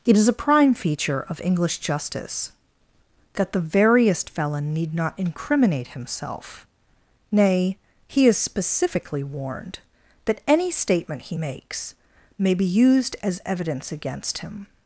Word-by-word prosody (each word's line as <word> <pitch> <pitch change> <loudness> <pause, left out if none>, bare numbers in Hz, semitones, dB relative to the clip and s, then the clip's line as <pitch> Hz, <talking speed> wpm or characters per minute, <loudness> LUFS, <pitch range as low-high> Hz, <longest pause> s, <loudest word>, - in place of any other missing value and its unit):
It 230 -3 +6
is 215 +2 +6
a 245 - +5
prime 290 +2 +5
feature 150 - -2
of 170 - -7
English 175 -2 +1
justice 145 -2 -5 0.8
that 195 -2 -2
the 195 - +1
veriest 205 +4 +4
felon 150 -1 -3
need 160 0 -3
not 165 -1 -2
incriminate 185 - 0
himself; 125 -4 -9 0.7
nay, 190 -2 +3 0.3
he 275 -1 +3
is 235 -3 +7
specifically 195 - -1
warned 140 +7 -9 0.5
that 220 -2 -1
any 340 +5 +4
statement 170 - -2
he 170 - -6
makes 155 -6 -7 0.4
may 190 -2 +3
be 190 +1 +1
used 250 +6 +4
as 195 -2 -3
evidence 165 -7 -4
against 145 -4 -5
him. 205 0 -12
185 Hz, 135 wpm, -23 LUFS, 155-220 Hz, 0.8 s, is